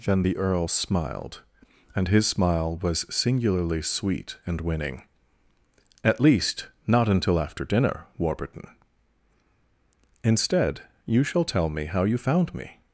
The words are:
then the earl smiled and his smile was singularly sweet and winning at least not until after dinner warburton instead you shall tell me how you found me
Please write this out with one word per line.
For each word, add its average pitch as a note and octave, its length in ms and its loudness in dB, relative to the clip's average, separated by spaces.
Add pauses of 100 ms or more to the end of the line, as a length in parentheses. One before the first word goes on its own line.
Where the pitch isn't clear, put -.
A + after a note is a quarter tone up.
then F#2+ 180 2
the F2+ 160 0
earl F#2 300 0
smiled - 720 -4 (520)
and F#2 140 0
his G#2+ 180 4
smile E2 520 0
was E2+ 320 -2
singularly F#2 720 0
sweet - 640 -6
and E2+ 160 -4
winning D2+ 420 -4 (1000)
at A#2 160 2
least C3 480 2 (200)
not A#2 200 4
until F#2 320 2
after - 240 -6
dinner - 420 0 (120)
warburton - 500 -4 (1600)
instead A2 580 2 (240)
you A#2 180 2
shall E3+ 200 0
tell E2 260 0
me D#2 160 -4
how F2+ 180 0
you A2 140 2
found E3 360 0
me - 260 -12 (140)